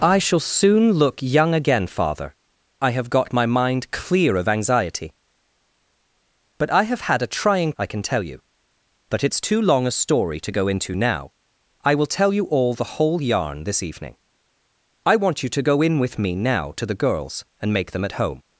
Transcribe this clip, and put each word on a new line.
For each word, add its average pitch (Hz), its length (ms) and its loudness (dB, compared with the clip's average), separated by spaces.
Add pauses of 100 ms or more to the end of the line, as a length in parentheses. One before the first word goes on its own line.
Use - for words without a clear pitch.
"I 180 160 6
shall 185 220 2
soon 214 540 4
look 147 280 2
young 147 320 2
again, 135 320 2
father, 78 480 -4 (480)
I 131 100 2
have 120 200 -4
got 131 220 2
my 120 140 2
mind 127 440 0
clear 170 460 2
of 90 100 0
anxiety. 107 680 0 (1400)
But - 140 -2
I 190 140 2
have 233 180 -6
had 127 180 0
a - 160 -4
trying 180 420 0
I 101 80 -2
can 104 160 -6
tell 113 200 -2
you; 71 180 -10 (680)
but - 160 -2
it's - 160 -2
too 220 220 0
long 139 240 2
a 123 60 0
story 90 500 0
to 101 180 -4
go 95 80 2
into 95 260 -2
now, 90 380 -2 (540)
I 147 100 2
will 147 140 0
tell 202 260 0
you 202 120 0
all 127 280 0
the - 240 -6
whole 160 240 0
yarn 80 420 -2
this 98 200 -4
evening. 76 320 -12 (920)
I 190 100 4
want 196 280 -2
you 123 60 -4
to 139 120 -2
go 143 200 2
in 160 180 0
with 123 180 -2
me 95 160 -2
now 95 440 -2
to 113 100 -6
the 104 120 -6
girls 82 440 -2 (180)
and 107 100 0
make 98 200 -2
them 92 120 -4
at 98 100 -6
home. 78 280 -4 (180)